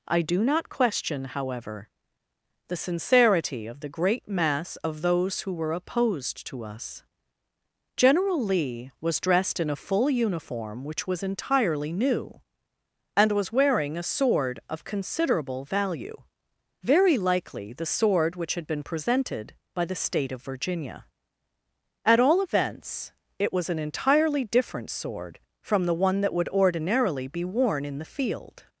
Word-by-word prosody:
I 170 0 +2
do 175 +6 +1
not 305 +6 +1
question, 205 - 0
however, 125 -6 -6 0.8
the 180 - -4
sincerity 175 - +3
of 120 +5 -11
the 145 - -7
great 185 - -1
mass 165 -5 0
of 155 -1 -5
those 175 +2 +1
who 190 - -5
were 160 -2 -2
opposed 180 - -2
to 125 -3 -8
us. 110 +3 -9 0.9
General 330 +6 +5
Lee 135 - -2
was 165 -1 0
dressed 185 0 +2
in 165 -3 0
a 145 - -1
full 195 - 0
uniform 145 - -2
which 155 +5 -4
was 185 -1 -3
entirely 190 - 0
new, 245 +10 -1 0.7
and 210 +1 +6
was 205 -1 0
wearing 245 - +2
a 170 - -4
sword 145 - +1
of 160 - -7
considerable 175 - -1
value, 200 - -2 0.7
very 335 +2 +5
likely 180 - -2
the 165 +6 -6
sword 180 -3 +2
which 170 -2 -3
had 170 -2 -6
been 150 -1 -4
presented 165 - -2 0.2
by 175 -1 0
the 185 - -5
State 135 -5 -1
of 130 -2 -7
Virginia; 135 +3 -5 1.0
at 230 +1 +7
all 305 +9 +6
events, 385 - -2 0.3
it 200 - 0
was 180 -2 -1
an 170 - -1
entirely 275 - +2
different 245 +2 0
sword - - -6 0.2
from 200 -4 +1
the 170 - +2
one 190 +3 +2
that 200 - +1
would 175 0 0
ordinarily 185 - +2
be 170 +6 -5
worn 190 - 0
in 140 -1 -6
the 160 - -7
field. 270 - -5
175 Hz, 150 wpm, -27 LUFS, 150-220 Hz, 1.0 s, at